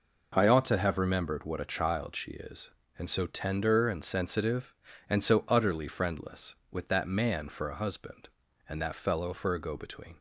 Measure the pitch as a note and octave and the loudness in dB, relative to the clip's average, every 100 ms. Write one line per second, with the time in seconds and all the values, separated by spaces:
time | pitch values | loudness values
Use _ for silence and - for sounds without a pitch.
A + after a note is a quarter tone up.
0 | _ _ _ - G#2 B2+ - G2+ G2 F#2 | _ _ _ 4 8 8 6 2 4 2
1 | F#2 F#2+ E2 D#2 - D#2 D2 - E2 E2 | 2 2 0 -4 -4 -4 -4 -2 0 0
2 | - - - - - - - _ _ - | -4 -8 -10 -10 -10 -10 -10 _ _ -8
3 | F2 - F2 - G2 G2 A2 A2 A#2 F2 | -4 -2 -2 -2 -2 0 4 4 2 -2
4 | - F#2+ F2+ - G#2+ B2 - _ - - | -2 -2 0 0 0 -2 -6 _ -20 -20
5 | - G2+ - A2 - A#2+ G#2+ D#2+ D2+ - | -2 0 4 4 6 2 4 0 -4 -2
6 | F2+ D#2+ - - - - _ F#2 - F#2+ | -2 -2 -8 -12 -14 -14 _ -8 0 -2
7 | - F#2+ A#2+ E2 D2 - D2 - G#2 - | 0 0 0 0 -4 -6 -6 -2 -4 -4
8 | - - - _ _ _ - D#2 D#2+ - | -12 -16 -20 _ _ _ -10 -4 -4 -2
9 | - E2 F2 F2+ G2 F2 D#2+ D2 E2 - | 0 0 -2 -2 -2 -2 -4 -8 -8 -12
10 | E2+ E2 | -14 -18